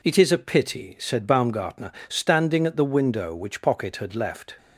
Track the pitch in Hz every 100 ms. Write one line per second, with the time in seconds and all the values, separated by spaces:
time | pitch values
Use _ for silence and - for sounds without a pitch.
0 | 170 196 165 170 - 165 - - 95 -
1 | - 123 101 135 120 107 90 - 107 -
2 | - - - 160 165 160 160 151 139 139
3 | 135 113 85 85 98 - - 123 98 -
4 | 101 107 101 - - - _